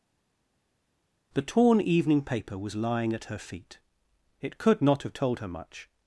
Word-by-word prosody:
The - - -1
torn 230 -2 +5
evening 160 -5 +2
paper 110 -7 -7
was 105 +2 -9
lying 115 0 -2
at 110 - -9
her 105 - -9
feet. - - -16 0.6
It 135 - -9
could 220 -8 +3
not 140 0 +3
have - - -9
told 125 -4 -3
her 100 - -10
much. 85 - -14
130 Hz, 160 wpm, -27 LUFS, 110-155 Hz, 0.6 s, torn